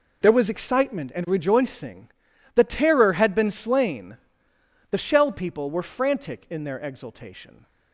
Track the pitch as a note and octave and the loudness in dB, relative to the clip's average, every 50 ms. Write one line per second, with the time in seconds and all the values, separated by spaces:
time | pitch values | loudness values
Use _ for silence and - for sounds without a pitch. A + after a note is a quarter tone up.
0 | _ _ _ _ - G3+ A3+ B3 A3+ F#3 G#3 - - - B3+ C4 C#4 C#4 B3 F3 | _ _ _ _ 4 6 6 6 2 0 -4 -6 -4 -2 0 0 0 -2 -4 -8
1 | C#3 B2+ - F3 F3 E3+ F#3+ F#3+ C#3+ F#3 G#3+ B3 C4+ - - - D#3+ A#2+ F#2 F#2 | -8 -6 -8 -8 -2 -2 -2 -2 2 2 2 2 2 0 -6 -12 -12 -14 -14 -16
2 | - _ _ _ _ _ _ _ _ _ _ A#3 A#3 - - - C#4+ D#4+ D#4+ C4+ | -20 _ _ _ _ _ _ _ _ _ _ 2 2 2 2 2 4 4 6 6
3 | A3+ G3 E3+ D#3 A3 A3 F3+ G#3+ A3 G#3 - - - A3 B3 C#4 C4 G3 C#3+ G#2+ | 6 4 6 2 2 2 2 0 0 0 -2 -6 -4 -2 0 0 0 0 -4 -8
4 | F#2 F2+ A2 _ _ _ _ _ _ _ _ _ _ _ _ _ _ _ - F#3+ | -12 -16 -20 _ _ _ _ _ _ _ _ _ _ _ _ _ _ _ -6 -4
5 | - - D4+ D4 D4 C#4+ D4 - F#3+ F3 - D3 C#3+ C#3+ D3+ F3 F3 - - - | -2 2 4 4 4 2 -2 -6 -8 -8 -6 -6 -8 -4 -4 -6 -6 -8 -6 -4
6 | B3+ C#4 C#4+ C#4 - - B2+ - _ _ F3 D#3 D3 C#3+ C3 B2 - C#3+ C3 - | -2 -2 -2 -4 -4 -10 -12 -12 _ _ -10 -8 -8 -8 -8 -8 -10 -12 -12 -12
7 | C#3 A#2 _ - B2 G2+ F#2 - - F#2 - _ _ _ _ _ _ _ | -16 -16 _ -16 -18 -18 -18 -18 -20 -20 -20 _ _ _ _ _ _ _